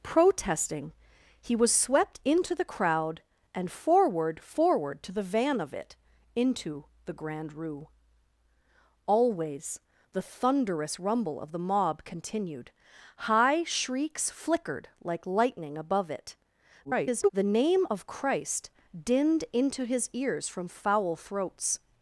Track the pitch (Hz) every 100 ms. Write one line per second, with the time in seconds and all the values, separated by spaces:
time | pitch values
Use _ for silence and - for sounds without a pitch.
0 | - 320 359 - 196 160 - 151 151 -
1 | - _ _ _ - 233 233 - - 277
2 | 392 - - 330 349 339 359 - 180 160
3 | 160 160 _ _ _ 185 180 - - 359
4 | 359 165 160 160 - - 339 269 143 147
5 | - 190 190 214 269 262 143 95 - -
6 | _ _ _ - 254 240 165 147 - _
7 | - 170 156 156 156 151 160 143 151 _
8 | _ _ _ _ _ _ _ _ _ _
9 | - 214 247 185 160 143 - - _ _
10 | _ 185 - - 247 277 214 165 151 -
11 | 185 240 185 143 156 170 180 202 175 156
12 | - 170 - 220 185 135 120 _ _ -
13 | - - - 220 254 311 339 - - 254
14 | 311 - - - - 330 - 135 - _
15 | - 170 190 190 247 - 151 151 160 196
16 | 170 139 - - _ _ _ - - 247
17 | 165 240 403 196 202 214 294 381 359 202
18 | - - 277 190 151 - - _ _ 175
19 | 185 254 302 320 - 240 269 254 233 247
20 | - 233 262 151 - - 180 - 208 214
21 | 180 160 - 202 185 - - - _ _